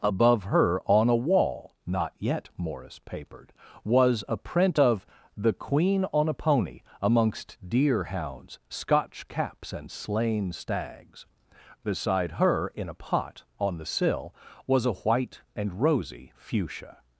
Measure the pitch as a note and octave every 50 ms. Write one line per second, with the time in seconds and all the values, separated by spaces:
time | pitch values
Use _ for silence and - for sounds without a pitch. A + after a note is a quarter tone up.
0 | - G#2 G2 F#2 A#2 A#2+ A#2+ G#2+ F#2 G2 D3 F3 B2+ F2+ F2 F#2 - - G2+ G#2+
1 | A2+ B2 A#2+ A#2 B2 D3+ F#3+ F#3 G#2+ C#2 B1 A1 - - _ _ _ - - F#2
2 | E2+ - _ _ F#2+ A#2 D3+ G3+ _ - _ - F2 D#2+ D2 C2 C2 C2+ - -
3 | _ - - D#2+ C#2+ _ - - - _ _ _ - - - - _ G#2+ A#2 B2+
4 | B2+ B2+ B2 G#2+ - - A2+ G#2+ _ - - F3 F#3 F#3+ D#3+ - C#3 B2 A#2 G2
5 | - _ - - _ _ _ G#2+ G2+ A#2 G2+ _ - - C#3 D3 E3+ F#3+ G3 G3
6 | F#3+ - - D3+ D3+ D#3+ D3 - - D#3+ D3 C3 F#2+ C#2+ B1 - _ - - -
7 | - G#2 A#2 A#2+ A2+ A2 - - - - - _ F#2 F2+ G2+ B2+ C#3+ D3 B2 G2+
8 | F2 D2 G2 F2+ D#2 C#2+ C2 C2+ - - - _ _ _ - - - - D3+ D3
9 | - - - - - _ - D#3 D3 F#2+ - _ - - - D#2 D2 - - -
10 | - - G#2 G#2+ A#2 A#2 A2 G#2+ G2+ F#2 E2+ - - - G#2 F#2+ - B2 A#2+ G2
11 | - - - - - _ _ _ _ _ _ - - - - _ _ G#2+ F#2+ -
12 | - A2 F#2+ F#2 F2+ E2 E2 G#2 F3 F#3 B2 E2 F2 G2 _ - F#2+ E2+ D#2+ _
13 | - - F#3 D3 - C#2 - - _ _ _ _ G2+ G2 F2 D#2+ D#2 - - -
14 | F3+ E3 G2+ C2+ C#2 - _ - - - - - _ - C3 C3 A2+ B2 F#2+ -
15 | - G#2+ A#2 B2+ B2+ - - - _ _ _ - G#2 G2+ F2 F#2+ B2 D#3+ D#3+ A2+
16 | E2+ C#2 B1 A#1+ C2 B1+ _ _ - - A#2+ G#2 F2+ D2+ - - - D#2+ D#2+ _
17 | _ _ _